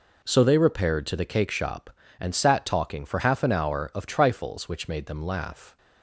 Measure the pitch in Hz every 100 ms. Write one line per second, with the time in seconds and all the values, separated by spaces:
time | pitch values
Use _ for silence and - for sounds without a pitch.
0 | _ _ - - 123 156 160 - 90 78
1 | 78 87 87 110 98 - 71 57 - _
2 | _ _ 90 - 143 139 - 87 76 76
3 | 71 - 127 131 139 92 76 71 76 98
4 | - - 139 113 65 - - 85 - 78
5 | 71 76 82 92 73 - - _ _ _